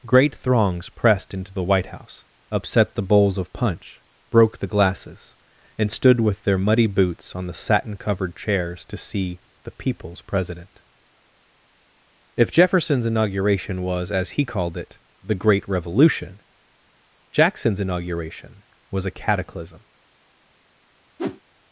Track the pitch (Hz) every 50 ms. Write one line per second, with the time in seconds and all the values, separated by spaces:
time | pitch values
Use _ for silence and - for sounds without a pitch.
0 | - 117 127 127 143 151 - - - 127 127 117 104 95 87 87 - - _ -
1 | - 117 104 95 - _ - 95 92 - - 98 90 90 95 95 90 - - -
2 | - - - - _ _ _ _ _ _ 110 101 - - - 120 107 - _ -
3 | 101 92 104 104 101 101 92 98 90 - - - 127 107 85 - - - - _
4 | _ _ _ _ _ _ - 113 113 110 - - 101 90 - 104 98 95 98 -
5 | - 76 78 - - - - _ _ _ _ _ _ _ _ - 110 104 - -
6 | - 131 123 117 113 107 98 - _ 104 98 92 95 107 110 117 117 107 98 98
7 | 95 90 82 - - - - 92 90 87 82 - - - 110 101 - 113 104 -
8 | - 107 101 92 98 90 - - - - 104 92 87 87 87 - - - - 98
9 | - - - 98 92 90 87 - _ _ _ _ _ - _ - - 135 120 _
10 | - 85 87 - _ - - 98 90 87 87 82 90 _ _ _ _ _ _ _
11 | _ _ _ _ _ _ _ _ _ _ _ _ _ _ _ _ _ _ _ _
12 | _ _ _ _ _ _ _ - 117 - - 160 180 180 - 180 - - 147 127
13 | 113 117 113 110 110 104 95 98 95 104 101 92 - - 92 92 90 92 90 90
14 | 90 87 95 92 92 - - - 139 - - 104 87 87 82 87 - _ - _
15 | _ _ _ _ - 98 107 92 107 107 101 98 - - 98 90 82 87 87 110
16 | 151 160 - - - 85 95 - _ _ _ _ _ _ _ _ _ _ _ _
17 | _ _ _ _ _ _ - - 156 185 - - - 117 101 92 98 95 90 87
18 | 87 87 85 85 82 78 - - - - - - _ _ _ _ _ _ - 95
19 | 92 98 - - - - 104 95 101 - - 92 82 82 - - _ _ _ _
20 | _ _ _ _ _ _ _ _ _ _ _ _ _ _ _ _ _ _ _ _
21 | _ _ _ _ 349 - - - _ _ _ _ _ _